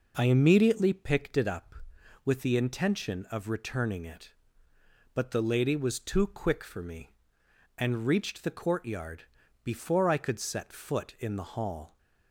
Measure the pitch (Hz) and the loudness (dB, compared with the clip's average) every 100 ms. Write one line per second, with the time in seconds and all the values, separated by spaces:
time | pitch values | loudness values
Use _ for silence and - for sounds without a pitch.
0 | _ - 123 131 147 202 226 220 190 190 | _ 0 4 6 8 8 6 4 2 0
1 | - 143 - 143 101 85 - - - - | 0 0 0 -2 -2 -4 -10 -16 -16 -18
2 | - - - 131 131 120 127 - 190 196 | -20 -6 -2 0 2 2 0 0 0 0
3 | - 90 98 113 101 110 - 127 120 92 | -4 -6 -6 -8 -4 -6 -4 -4 -2 -4
4 | 82 78 - _ _ _ _ _ _ _ | -8 -14 -20 _ _ _ _ _ _ _
5 | _ - 123 117 113 117 123 147 127 - | _ -4 0 0 2 2 2 0 -2 -4
6 | - 190 202 - 170 151 - - 87 82 | -2 0 0 -2 -2 -2 -6 -12 -10 -12
7 | - _ _ _ _ _ _ - 123 120 | -16 _ _ _ _ _ _ -4 -2 0
8 | 117 185 - - 165 - 170 175 117 98 | 2 0 0 -6 -8 -4 -2 -2 -4 -8
9 | 80 82 - _ _ _ - 113 - 175 | -8 -12 -18 _ _ _ -8 -8 0 2
10 | 185 151 - 120 - 110 - - - 127 | 4 2 -2 -4 -6 -8 -10 -18 -4 -4
11 | - - 113 101 90 - 107 80 80 _ | -4 -8 -6 -6 -6 -6 -6 -8 -14 _
12 | _ _ _ | _ _ _